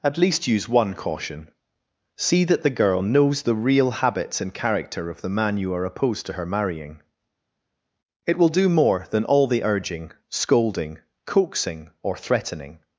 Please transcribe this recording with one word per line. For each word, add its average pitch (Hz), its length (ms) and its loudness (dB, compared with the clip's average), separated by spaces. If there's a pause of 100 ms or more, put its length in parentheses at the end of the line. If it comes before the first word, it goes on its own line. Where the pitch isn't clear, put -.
At 143 140 0
least 180 300 2
use 107 200 0
one 113 280 2
caution; 78 560 -8 (640)
see - 300 2
that 165 180 0
the 139 80 2
girl 98 320 2
knows 143 400 2
the 117 100 2
real 131 380 2
habits 101 500 -2
and 95 100 -6
character 87 600 -4
of 80 100 -12
the - 80 -6
man 104 280 0
you 92 180 -2
are 90 100 -2
opposed 110 400 -2
to 92 80 -6
her 87 120 -6
marrying. 85 560 -4 (1200)
It 170 140 0
will 170 100 6
do 180 220 2
more 117 400 4
than 110 140 0
all 139 220 4
the 120 160 0
urging, 87 500 -4 (180)
scolding, 98 680 0 (260)
coaxing, 87 640 -2 (100)
or 95 160 -4
threatening. 82 640 -4 (200)